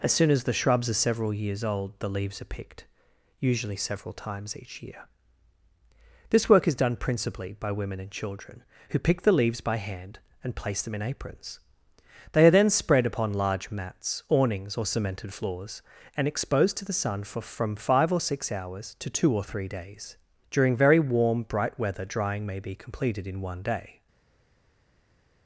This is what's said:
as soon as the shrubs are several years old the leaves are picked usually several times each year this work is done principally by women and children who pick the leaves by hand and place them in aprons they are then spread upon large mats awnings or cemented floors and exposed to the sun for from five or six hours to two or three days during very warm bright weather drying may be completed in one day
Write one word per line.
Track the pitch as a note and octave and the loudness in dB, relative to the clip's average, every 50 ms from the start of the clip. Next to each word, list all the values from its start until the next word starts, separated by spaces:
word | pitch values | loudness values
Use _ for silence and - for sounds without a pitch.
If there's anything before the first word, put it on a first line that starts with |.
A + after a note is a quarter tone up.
| - | 0
as | - - | 0 2
soon | - E3 D3+ | 4 4 4
as | D3 C3 B2 | 4 2 2
the | - A#2 | 0 -2
shrubs | - - C#3 B2 B2 A#2+ A#2+ | 0 2 2 2 2 2 -2
are | A2 | -2
several | - - A#2+ A#2 A#2 A2+ G#2+ | 0 0 0 0 0 -2 -2
years | G#2 G#2 G#2+ G2+ G2+ G#2 A#2 | -2 -2 -2 -4 -4 -2 -2
old | A2 G#2 G2 G2 F#2+ G2+ _ | -2 -2 -2 -4 -6 -6 _
the | - G2+ | -4 -2
leaves | G2 G2+ G2+ G2 - - | -2 -2 -2 -4 -6 -10
are | G2 - | -10 -8
picked | - - A2 - - - - - _ _ _ _ _ _ _ _ _ _ | -8 -10 -10 -14 -16 -20 -20 -20 _ _ _ _ _ _ _ _ _ _
usually | C#3 B2+ B2 A2+ A#2 G#2 G2+ | 0 0 0 0 -2 -6 -6
several | - - - G#2 F#2+ - - G2 | -6 -4 -6 -6 -6 -6 -12 -12
times | - - A2 G2+ G2+ G#2 G#2 - | -8 -8 -8 -8 -8 -8 -10 -12
each | - B2+ - - - | -12 -14 -16 -14 -14
year | - - - - - _ _ _ _ _ _ _ _ _ _ _ _ _ _ _ _ _ _ _ - - - - _ - | -14 -14 -14 -16 -20 _ _ _ _ _ _ _ _ _ _ _ _ _ _ _ _ _ _ _ -20 -20 -20 -20 _ 4
this | - A3+ - - | 4 4 8 8
work | A3 - - | 6 8 8
is | E3+ C3+ | 2 2
done | - C3+ B2 A#2+ | 2 0 0 0
principally | - - - B2 A2+ - A#2 G2 - F#2+ F#2+ G#2 - | -2 -2 -2 -2 -2 -4 -6 -6 -6 -10 -12 -10 -6
by | - G#2 | -4 -4
women | G2+ G#2 G2+ G2 F#2+ F#2+ | -2 -2 -4 -4 -6 -8
and | F#2+ G2 | -8 -10
children | - - - G2+ G2 F#2+ - - - - - _ _ - - _ | -10 -8 -8 -8 -8 -10 -14 -18 -18 -20 -20 _ _ -20 -10 _
who | - C3+ | -4 0
pick | - - F3+ - - | 2 2 0 4 4
the | G#3+ F#3+ | 4 6
leaves | C#3+ A#2 A#2 A2+ - | 6 4 2 2 0
by | - A2+ A2 | -2 -2 -2
hand | A2 F#2+ G#2+ G2 F2+ F#2 F#2+ G#2+ - _ _ _ _ | -2 -4 -6 -8 -8 -10 -14 -16 -20 _ _ _ _
and | - A#2+ A2+ | -8 -8 -8
place | - - G#2 G2+ - - | -6 -6 -6 -6 -4 -6
them | A2+ G#2+ | -6 -6
in | G#2 | -4
aprons | G#2 A#2 C3+ _ - - - - - - - - _ _ _ _ _ _ _ _ _ _ - - - - | -4 -6 -6 _ -10 -12 -12 -14 -16 -16 -16 -18 _ _ _ _ _ _ _ _ _ _ -20 -20 -20 0
they | - D3+ D#3+ | 6 8 8
are | E3 | 10
then | D#3+ G3 G#3+ G#3+ | 10 8 6 6
spread | - - - - D#3 C3 A#2+ | 2 0 2 4 4 4 4
upon | A#2 - - A2+ G#2+ G2+ | 2 0 -2 -2 0 0
large | G2+ G2 G2 F#2+ F#2 - - | 0 2 2 0 -2 -4 -8
mats | G#2+ G2+ F#2 F#2 - _ - - - - - _ | -8 -8 -8 -10 -12 _ -10 -8 -8 -8 0 _
awnings | D#3+ C3+ C3+ A#2+ G#2+ F#2+ G2 G2+ - | 4 4 4 2 0 -4 -6 -6 -6
or | - G#2+ | -4 -4
cemented | - - A#2+ G#2 F#2+ F#2 - - F#2+ | -2 -2 -2 -2 -2 -4 -6 -10 -12
floors | - - A2 G2+ F2+ F2+ G2 G2+ - - _ - - - - - _ | -8 -6 -6 -6 -4 -6 -8 -12 -14 -16 _ -20 -20 -20 -20 -10 _
and | - C#3 | -2 -2
exposed | C#3+ D3 - - - C#3+ C3+ E3+ G3+ - | -2 -2 -4 -2 0 4 4 4 4 2
to | - G3 | -6 -8
the | - F3+ | -6 -6
sun | - - A#2 G2+ G2+ G2+ | -4 -4 -4 -4 -4 -6
for | - - A#2 | -6 -8 -8
from | G#2+ - - - A#2 G#2+ G#2 | -8 -10 -6 -4 -4 -4 -4
five | F#2+ - - B2+ C3 D3+ E3 F3+ | -4 0 2 4 4 4 2 0
or | E3+ | -2
six | - - C#3 C#3+ - - | -2 -2 -4 -4 -4 -6
hours | A2 F#2+ F#2 F2+ F#2 G2 A2 - - | -6 -6 -6 -8 -10 -12 -12 -14 -16
to | _ - - | _ -10 -6
two | - - - D3+ A#2 | -2 2 2 4 2
or | G#2 F#2+ | 2 -2
three | - - G#2 F#2+ | -4 -6 -6 -6
days | F#2+ G#2 F#2 E2+ G2 G2+ - - - - _ _ _ _ _ _ _ | -6 -8 -10 -10 -12 -16 -16 -18 -18 -18 _ _ _ _ _ _ _
during | - C#3 C3 C3 B2 | 2 4 4 4 4
very | A2+ C#3 C#3 D#3 E3 | 6 6 8 8 6
warm | D#3 C3 A#2+ A#2 A#2 A#2 A2+ A#2 A2+ | 6 4 2 4 4 4 2 0 -2
bright | _ - G#2 G#2+ - - - | _ -2 -2 -2 -2 -2 -2
weather | A2+ G2+ F#2+ - F#2+ | -4 -4 -2 -4 -8
drying | G2 - A2+ G2+ G2+ G2+ G#2 G#2 | -6 -4 -2 -2 -2 -2 -4 -4
may | G2+ F#2+ G2 | -6 -6 -6
be | F#2+ G2 F#2+ | -8 -10 -10
completed | - - - - - C#3 B2 G#2 G2+ F2+ | -10 -12 -14 -6 -2 -2 -2 -2 -2 -6
in | G2 F#2 G2 | -6 -6 -6
one | F#2+ F#2 F2+ F2+ | -6 -6 -6 -6
day | G2 B2 A2+ G2 - - - _ _ _ _ _ _ _ _ _ _ _ _ _ _ _ _ _ _ _ _ _ _ _ _ _ _ _ _ _ _ | -4 -4 -4 -4 -6 -12 -20 _ _ _ _ _ _ _ _ _ _ _ _ _ _ _ _ _ _ _ _ _ _ _ _ _ _ _ _ _ _